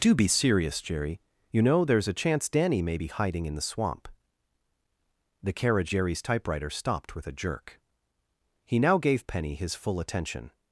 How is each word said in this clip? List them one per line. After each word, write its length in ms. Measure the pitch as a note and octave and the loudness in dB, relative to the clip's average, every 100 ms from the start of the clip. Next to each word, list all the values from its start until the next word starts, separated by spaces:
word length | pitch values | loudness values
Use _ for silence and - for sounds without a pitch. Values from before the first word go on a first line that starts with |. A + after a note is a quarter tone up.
"Do 140 | A3+ | 4
be 120 | E3 G2 | 6 4
serious, 540 | - C#3 G2 D#2+ - | 4 4 4 2 -4
Jerry! 400 | - D#2+ D2 E2 _ _ _ | -6 -4 -4 -8 _ _ _
You 100 | A2+ | 4
know, 240 | A#2+ E3 | 4 4
there's 220 | D#3+ A2+ G#2 | 4 2 2
a 60 | |
chance 360 | F#2 E3 D3+ - | -2 0 0 0
Danny 320 | D3 F3+ A2+ | 0 2 2
may 160 | E2+ E2 | 0 -2
be 120 | D#2 | -4
hiding 380 | - G2+ E2+ D#2+ | -2 -2 -2 -4
in 100 | D2+ | -4
the 40 | |
swamp." 480 | - - G2+ - - - _ _ _ _ _ _ _ _ _ _ _ _ | -6 -4 -4 -4 -12 -20 _ _ _ _ _ _ _ _ _ _ _ _
The 80 | G2 | -6
carriage 400 | - B2 G#2 | -2 2 2
Jerry's 360 | F2 G2 F#2 E2 | 2 0 0 -2
typewriter 480 | - A#2 - D2+ D2 | -2 -2 -2 -4 -4
stopped 480 | - - F2 - E2 | -6 -4 -4 -6 -12
with 100 | D2 | -12
a 60 | |
jerk. 480 | C#2 F2+ C2+ - - _ _ _ _ _ _ _ _ | -6 -6 -6 -12 -20 _ _ _ _ _ _ _ _
He 160 | _ A#2+ | _ 2
now 180 | D3 F#3+ | 4 4
gave 300 | D3 C3 - | 2 0 -2
Penny 280 | F#2 D#2 | -6 -4
his 200 | D2 E2+ | -6 -8
full 240 | - - F2+ | -6 -4 -4
attention. 520 | E2 F#2+ D#2 B1+ A#1 _ _ | -4 -4 -6 -10 -14 _ _